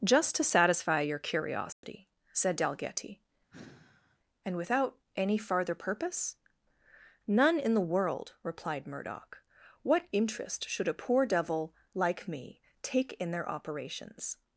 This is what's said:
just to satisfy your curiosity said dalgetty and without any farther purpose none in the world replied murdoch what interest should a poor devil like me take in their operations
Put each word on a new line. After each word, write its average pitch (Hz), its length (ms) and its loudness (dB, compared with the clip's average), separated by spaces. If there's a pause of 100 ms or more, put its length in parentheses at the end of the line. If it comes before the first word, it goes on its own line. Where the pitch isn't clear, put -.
just 262 320 6
to 320 80 0
satisfy 175 580 6
your 147 180 -2
curiosity - 880 -4 (240)
said 180 240 2
dalgetty - 640 -4 (1300)
and 180 100 -2
without 240 400 0 (200)
any 196 200 2
farther 180 380 0
purpose - 640 -4 (880)
none 277 320 4
in 233 160 2
the 190 140 2
world 175 560 -2
replied 160 420 -6
murdoch - 560 -10 (400)
what - 300 2
interest - 560 -2
should - 200 -2
a 156 60 -2
poor 254 320 0
devil 160 480 -2 (200)
like 180 340 -2
me - 340 -10 (220)
take 262 300 0
in 170 180 -4
their 175 160 -4
operations - 920 -8 (180)